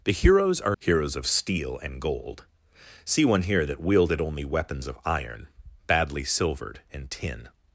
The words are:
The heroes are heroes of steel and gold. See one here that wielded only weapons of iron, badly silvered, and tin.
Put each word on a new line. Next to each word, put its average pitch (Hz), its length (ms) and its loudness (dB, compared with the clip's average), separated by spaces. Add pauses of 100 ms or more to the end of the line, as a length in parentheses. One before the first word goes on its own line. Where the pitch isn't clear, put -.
The 104 80 0
heroes 185 480 4
are 104 200 0
heroes 76 360 0
of 69 120 -6
steel 69 520 -2
and 67 220 -10
gold. 64 440 -6 (580)
See - 200 2
one 101 200 4
here 90 220 2
that 71 140 -6
wielded 85 400 4
only 76 240 -4
weapons 71 440 -4
of 64 180 -10
iron, 64 420 -6 (380)
badly 76 380 0
silvered, 71 560 -2 (120)
and 65 180 -10
tin. - 400 -10 (240)